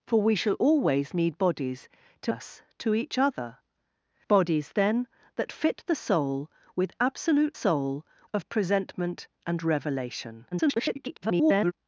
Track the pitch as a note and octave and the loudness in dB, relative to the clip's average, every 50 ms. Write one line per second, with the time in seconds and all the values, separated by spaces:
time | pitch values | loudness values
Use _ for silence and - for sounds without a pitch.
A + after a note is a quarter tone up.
0 | _ - A#3 A3 G3+ A3+ A3 F3 - G#3+ - - A3+ C#4+ D#4+ D4 A3+ D#3+ C3+ C#3 | _ 2 2 2 4 4 2 2 0 -2 0 2 2 2 4 4 2 2 2 2
1 | C#3+ - - F3 E3+ E3+ D3+ _ F#3+ F3+ - - C#3 B2+ B2+ B2 - - _ _ | 0 -2 0 0 0 0 0 _ 0 0 0 0 -4 -6 -6 -8 -14 -20 _ _
2 | _ _ _ _ - - - A#2+ - - - - _ _ _ _ - A3+ G#3+ A3 | _ _ _ _ -6 -6 -6 -6 -10 -18 -20 -20 _ _ _ _ -2 0 0 0
3 | - - - B3+ C4+ C#4+ - - A#2+ A#2 A#2 _ _ _ _ _ _ _ _ _ | -2 -2 0 0 0 0 0 -4 -10 -10 -12 _ _ _ _ _ _ _ _ _
4 | _ _ _ _ _ _ G#3+ G3 F3 D#3+ D#3+ D3+ D3 - _ G#3+ G3 G3+ A3 A#3+ | _ _ _ _ _ _ 4 4 4 4 0 -2 -2 -2 _ 0 2 2 2 0
5 | B3 _ _ _ _ _ _ - - - - - - D#4+ - - - - E4+ - | -2 _ _ _ _ _ _ -6 -6 -6 -6 -2 -2 -2 -2 -2 -4 -4 -4 -4
6 | - - G3+ D#3+ C#3+ C3+ C3+ C3+ D3 - _ _ _ _ _ - F#3 F3+ - _ | 0 0 0 0 2 0 -2 -4 -6 -10 _ _ _ _ _ -2 -2 -2 -2 _
7 | A#3+ C4+ _ - - E4 D4 C#4+ D4+ D4 - - - G#3 E3 C#3+ C3+ C3+ C3+ C#3+ | -2 -2 _ -2 0 2 2 2 2 0 -2 -2 0 0 0 2 0 -4 -4 -6
8 | - _ _ _ _ _ - G3+ - _ - A3 G3 E3+ G3+ G3 F#3 - - - | -10 _ _ _ _ _ -6 -6 -6 _ -2 -2 0 2 0 0 -2 -4 -6 -4
9 | F3 F3 F3 - - _ _ _ _ E3+ E3+ E3 E3 D#3+ D#3 D3 C3+ D#3 C#3 C3+ | -4 -4 -4 -8 -12 _ _ _ _ -4 -4 -2 0 0 0 0 -2 -4 -4 -4
10 | B2+ B2 - - - A2+ A2+ A2+ - _ - F3 D#4+ D4 - A#3 - D#4 - - | -6 -8 -10 -12 -14 -14 -16 -16 -12 _ -4 -2 0 0 0 -2 -4 -4 -6 -6
11 | - - - - - G#3 - - D4+ D#4+ G3 G3 G#3 F3 - _ _ | -10 -12 -12 -6 -4 0 2 4 4 4 4 4 2 0 -2 _ _